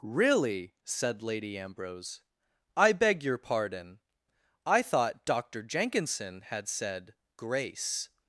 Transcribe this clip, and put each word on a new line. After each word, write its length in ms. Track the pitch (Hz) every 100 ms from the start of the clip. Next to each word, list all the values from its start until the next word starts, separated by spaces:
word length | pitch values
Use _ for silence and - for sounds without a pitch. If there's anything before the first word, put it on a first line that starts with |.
'Really,' 680 | 107 131 262 262 127 98 90 _
said 380 | - - 123 107
Lady 380 | 113 110 107 98
Ambrose, 640 | 95 92 92 90 90 - _ _ _ _ _
'I 180 | - 214
beg 300 | 190 220 185
your 140 | 139 123
pardon. 640 | - 117 104 92 87 95 _ _ _ _ _ _
I 160 | - 214
thought 440 | 240 139 117 -
Doctor 360 | - 120 - 113
Jenkinson 800 | 110 156 240 240 156 - 98 92
had 260 | - 107 104
said 460 | - 107 92 92 _ _ -
grace.' 720 | 117 131 120 - - - - _